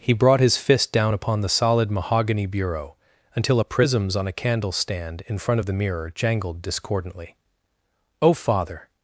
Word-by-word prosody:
He 125 - +3
brought 130 +4 +5
his 125 -3 +5
fist 140 -3 +3
down 110 -1 +2
upon 105 +1 -2
the 95 - -3
solid 115 +1 +3
mahogany 105 +2 0
bureau 90 -6 -5 0.4
until 120 +1 +2
a 110 - +3
prisms 120 -6 +1
on 95 -1 -2
a - - -4
candle 110 -1 -2
stand 85 -2 -4
in 105 -4 -6
front 120 +5 0
of 110 -3 -2
the 100 - -3
mirror 95 -5 -4
jangled 100 -8 -3
discordantly. 90 -2 -6 0.8
"Oh, 160 +2 +7
father!" 105 - -3
105 Hz, 175 wpm, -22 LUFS, 95-115 Hz, 0.8 s, Oh